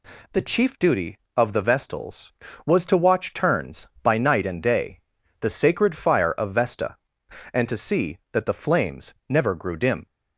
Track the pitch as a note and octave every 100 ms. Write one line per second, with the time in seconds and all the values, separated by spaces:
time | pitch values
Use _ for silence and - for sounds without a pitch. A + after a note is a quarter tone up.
0 | - - - G3 - - B3+ - F3+ G#2+
1 | E2+ - _ - A2 G#2+ G2+ C3+ - D2
2 | - - - _ - - - F3+ - F#3
3 | F3+ F#3 - - F3+ G#2 C2 - - -
4 | A#2 A2 C3 B2 F#2 F2 A#2 A2 A1 -
5 | _ _ _ _ A2+ - D3+ E3+ G#3 D#3
6 | E3+ B2 E2+ - G#2 G2+ B2 - C2 -
7 | _ _ _ - - B2+ A#2+ A2+ - G3+
8 | E2+ D#2 _ A2 - - - E3 F#2 C#2
9 | - _ _ C#3 B2 E2 F2+ E2 B2+ F2+
10 | - _ _